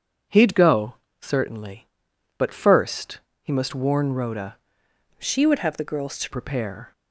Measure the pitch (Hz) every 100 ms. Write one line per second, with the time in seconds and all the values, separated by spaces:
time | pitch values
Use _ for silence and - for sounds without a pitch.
0 | _ _ _ 202 233 - 175 113 107 -
1 | _ _ - 135 - 113 107 98 _ _
2 | _ _ _ _ 123 - 208 165 98 -
3 | - - _ _ - 135 131 135 135 143
4 | 143 131 120 110 98 - _ _ _ _
5 | _ _ - - 302 294 165 - 147 147
6 | 139 - - 127 - 135 107 95 117 _
7 | _